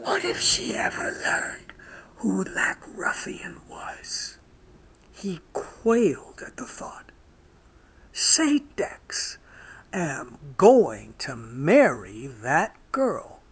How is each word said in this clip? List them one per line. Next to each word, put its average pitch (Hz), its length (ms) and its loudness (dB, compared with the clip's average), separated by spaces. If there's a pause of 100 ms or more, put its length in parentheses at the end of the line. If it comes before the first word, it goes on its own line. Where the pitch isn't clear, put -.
"What 381 220 -2
if 403 140 -2
she - 340 0
ever - 380 -4
learned - 600 -4 (420)
who 190 300 0
black - 360 -2 (140)
ruffian - 720 -6
was!" - 720 -12 (720)
He 185 300 -8 (120)
quailed - 920 0
at - 100 -18
the - 100 -12
thought. - 440 -14 (1000)
"Say, 294 480 4
Dex, - 760 -8 (560)
am 147 640 -6
going 127 600 6
to 135 180 -8
marry 120 920 2
that 135 500 0 (140)
girl." 247 600 -2